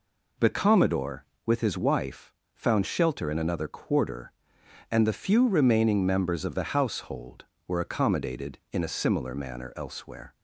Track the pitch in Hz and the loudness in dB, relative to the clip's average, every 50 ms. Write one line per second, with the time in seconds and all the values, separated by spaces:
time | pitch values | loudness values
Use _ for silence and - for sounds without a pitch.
0 | _ _ _ _ _ _ _ _ - 110 - - - 202 220 196 135 82 82 73 | _ _ _ _ _ _ _ _ 2 2 2 2 4 4 6 6 6 4 2 -2
1 | 67 71 67 - _ _ _ _ _ - 117 - - 107 87 92 101 135 151 117 | -4 -6 -8 -10 _ _ _ _ _ 0 0 2 2 -2 0 0 0 0 0 0
2 | 69 67 - - - _ _ _ _ _ _ _ - 127 113 104 95 - - - | -2 -6 -8 -12 -20 _ _ _ _ _ _ _ 0 2 2 2 0 0 0 0
3 | 170 165 - - 90 73 76 82 80 85 85 80 78 73 - - - - 147 147 | 0 0 0 -2 -4 -2 -2 0 0 0 -2 -2 -4 -6 -8 -14 -6 -2 0 0
4 | 110 73 60 62 60 - _ _ _ _ _ _ _ - - - - _ - 113 | 0 0 -4 -10 -12 -16 _ _ _ _ _ _ _ -20 -20 -20 -8 _ 2 2
5 | 113 107 101 - - - 202 233 254 240 196 160 135 123 113 110 113 110 104 101 | 2 2 0 -2 0 2 4 4 4 4 4 4 4 4 4 4 4 4 2 2
6 | 92 92 95 95 95 87 87 80 85 92 69 92 87 - - 143 139 117 - - | 2 2 2 2 2 0 -2 -2 -4 -4 -4 -4 -4 -2 0 0 0 0 -4 -10
7 | - - 67 62 60 62 - - - _ _ _ _ - 90 85 85 _ - - | -10 -10 -10 -10 -10 -14 -16 -20 -20 _ _ _ _ -4 -4 -4 -2 _ -2 0
8 | 139 117 92 78 65 65 64 62 69 73 - _ _ _ - 92 85 78 - - | 0 2 2 0 -2 -4 -6 -6 -8 -10 -10 _ _ _ -4 -4 -2 -2 -4 -2
9 | - 131 101 80 64 64 64 69 71 65 62 62 62 60 - - 73 67 - - | 0 0 0 0 -2 -4 -6 -6 -8 -8 -8 -10 -10 -10 -8 -10 -10 -10 -10 -14
10 | - - 65 60 57 - _ _ | -14 -14 -16 -16 -16 -18 _ _